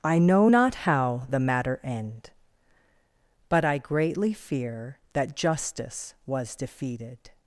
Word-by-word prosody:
I 160 +2 +3
know 190 +5 +7
not 245 +2 +6
how 130 -6 +2
the 135 +1 0
matter 130 0 0
end, 115 -3 -8 1.2
but 165 -2 +4
I 145 -1 +2
greatly 160 +9 -1
fear 130 - -7
that 140 0 -2
justice 160 -2 -3
was 130 -4 -5
defeated. 120 -3 -10
135 Hz, 120 wpm, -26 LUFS, 125-165 Hz, 1.2 s, know